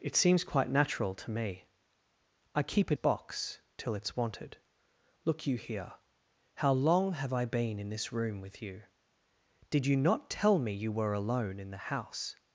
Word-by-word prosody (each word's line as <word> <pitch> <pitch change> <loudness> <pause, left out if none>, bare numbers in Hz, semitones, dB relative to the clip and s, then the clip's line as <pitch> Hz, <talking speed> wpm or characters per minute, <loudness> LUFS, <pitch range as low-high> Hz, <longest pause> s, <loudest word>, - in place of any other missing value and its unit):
It - - -5
seems 180 -1 +7
quite 145 -8 +1
natural 135 -7 +2
to 95 - -11
me; 110 -5 -4 0.9
I - - +3
keep - - +1
it - - +4
box - - -1 0.2
till 110 - -3
it's 100 -2 -5
wanted. 115 -3 -4 0.7
Look 160 -1 -1
you 130 -3 +2
here, 110 - -7 0.6
how 140 -1 +4
long 175 +8 +4
have 135 -5 -4
I 125 -1 +1
been 115 -3 -1
in 100 0 -6
this 110 +2 -4
room 110 -4 -2
with 95 +5 -14
you? 95 -4 -9 0.9
Did 140 -2 +2
you 140 -1 +5
not 165 - +3
tell 210 -3 +5
me 110 -7 -1
you 110 +2 -3
were 105 -1 0
alone 105 -1 -1
in 95 0 -10
the 95 - -9
house? - - -4
120 Hz, 175 wpm, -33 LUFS, 105-140 Hz, 0.9 s, seems